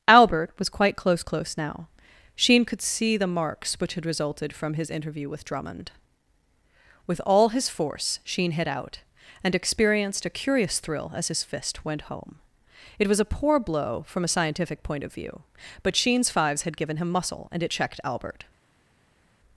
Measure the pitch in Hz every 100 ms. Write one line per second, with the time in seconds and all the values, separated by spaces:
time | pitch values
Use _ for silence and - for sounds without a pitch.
0 | - 233 233 160 170 - 196 - 202 -
1 | 190 175 - 156 160 - 151 - 165 _
2 | - - - - - 247 233 208 - -
3 | 226 214 185 175 156 - - - 175 -
4 | 165 156 147 - 151 - 151 156 160 160
5 | 156 151 143 143 - 139 151 87 - -
6 | _ _ _ _ _ _ _ _ _ -
7 | - 175 - 196 226 240 - - 151 -
8 | - - - - 175 156 156 135 - -
9 | _ _ - - 185 180 - - 214 208
10 | 202 196 175 - - 269 190 - - 143
11 | 160 170 170 160 - - - - 156 151
12 | - 135 - - _ _ _ - - -
13 | 202 208 208 - 294 294 202 151 135 117
14 | 151 185 170 185 156 151 170 151 - 147
15 | - - - - _ - - - 190 -
16 | 254 247 240 185 151 147 170 151 160 156
17 | 175 180 - - - 175 160 - 123 -
18 | 135 120 - - - _ _ _ _ _
19 | _ _ _ _ _